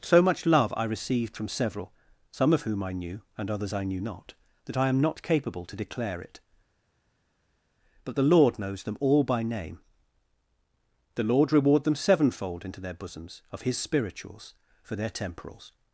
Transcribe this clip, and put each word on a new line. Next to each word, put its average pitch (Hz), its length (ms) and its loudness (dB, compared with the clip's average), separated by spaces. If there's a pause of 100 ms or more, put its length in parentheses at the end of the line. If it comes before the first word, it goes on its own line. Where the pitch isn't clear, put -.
So 175 180 6
much 180 260 0
love 139 280 4
I 113 100 -2
received 113 520 -4
from 110 100 -6
several 101 460 -4 (380)
(some 143 220 2
of 147 100 0
whom 104 180 -4
I 92 120 -4
knew, 90 280 -8 (160)
and 104 140 -6
others 104 220 -4
I 101 100 -4
knew 95 180 -4
not) 95 340 -8 (320)
that 120 120 -6
I 131 100 2
am 131 140 2
not 151 220 -2
capable 127 420 -2
to - 100 -14
declare 101 460 -6
it. - 180 -18 (1600)
But 123 140 -6
the 139 60 2
Lord 147 360 6
knows 98 240 -4
them 107 180 -6
all 143 220 4
by 117 200 0
name. 92 380 -6 (1300)
The 120 80 -2
Lord 131 300 4
reward 143 320 4
them 151 100 2
sevenfold 113 720 2
into 92 160 -8
their 92 140 -8
bosoms 85 480 -14 (100)
of - 100 -10
His 123 160 -2
spirituals, - 760 -4 (280)
for - 140 -8
their 107 140 -4
temporals. - 640 -12 (180)